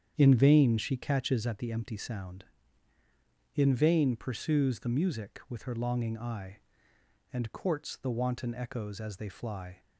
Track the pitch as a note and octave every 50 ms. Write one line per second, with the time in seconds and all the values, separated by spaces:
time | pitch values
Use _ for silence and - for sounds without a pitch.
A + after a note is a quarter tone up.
0 | _ _ _ - C#3+ C3+ C3 A2+ C3 C#3+ D3+ D3+ C#3+ A#2+ A2+ G#2+ - - C3 B2
1 | - - C#3+ C3+ - - C3+ A2+ G#2 A#2+ A2 - B2 A#2 A2+ A2+ G#2+ - A2 G#2
2 | - - A#2 G2+ F#2+ F2+ F2+ F#2+ - _ _ _ _ _ _ _ _ _ _ _
3 | _ _ _ _ _ _ _ _ _ _ _ D3 C#3 C#3 C3 A#2 D3 D#3+ F3 E3
4 | D3+ C3 A#2+ - - C3 A#2 - - - D3+ D3 C#3 C3 A#2+ - - B2 A#2+ C3+
5 | F3+ F#3+ C3+ A2+ G#2 - _ - - _ A#2+ A2 - C3 A#2+ A2+ A#2+ B2 B2 B2
6 | A#2 A2+ A2+ G#2+ A#2 A#2+ A#2 G#2 F#2+ F#2+ G2+ _ _ _ _ _ _ _ _ _
7 | _ _ _ _ _ _ - B2 A#2 A2 - - - F#3+ D#3+ D3 - - - -
8 | - C3 A#2 A#2 B2 B2+ A#2+ - - A#2+ A#2 A#2+ B2 - - A#2+ G#2+ G#2 G2+ F#2
9 | A2 G#2+ G2 - A2 G2+ - - - A2+ G#2 F#2+ F#2 F2+ F2+ _ _ _ _